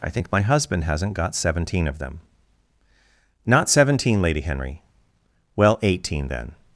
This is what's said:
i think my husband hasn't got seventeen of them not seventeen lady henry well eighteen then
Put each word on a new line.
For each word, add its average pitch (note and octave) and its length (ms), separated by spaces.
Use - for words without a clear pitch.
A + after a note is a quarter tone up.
i - 80
think - 220
my G2 100
husband G#2 440
hasn't E2 280
got E2+ 220
seventeen E2+ 520
of D2 100
them D2+ 240
not B2+ 240
seventeen C3 520
lady D#2+ 200
henry C#2 400
well G#2 280
eighteen F2+ 440
then A#1+ 260